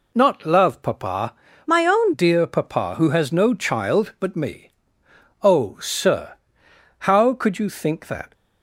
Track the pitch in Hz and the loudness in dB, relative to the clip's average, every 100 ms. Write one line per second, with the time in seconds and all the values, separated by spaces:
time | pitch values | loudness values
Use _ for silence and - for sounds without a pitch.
0 | _ 226 262 - 156 175 180 - - 110 | _ 2 2 0 0 2 2 0 -8 -6
1 | 98 95 113 _ _ _ - 330 339 415 | -6 -4 -6 _ _ _ -2 2 2 2
2 | 440 302 175 170 165 - - 123 92 92 | 0 2 2 2 0 -2 -2 -4 -4 0
3 | 160 165 139 165 220 214 - 117 101 170 | 0 2 0 0 0 0 -2 -2 0 0
4 | 220 _ 190 170 127 - _ _ _ _ | -2 _ -8 -6 -8 -8 _ _ _ _
5 | _ _ _ _ 202 170 107 - - - | _ _ _ _ 2 2 0 -8 -10 -2
6 | 190 107 76 - _ _ _ _ _ _ | 0 -2 -6 -20 _ _ _ _ _ _
7 | - 196 240 254 220 180 202 - 156 160 | 0 2 2 0 -4 -4 -6 -4 -6 -6
8 | - 90 - _ _ _ | -10 -12 -12 _ _ _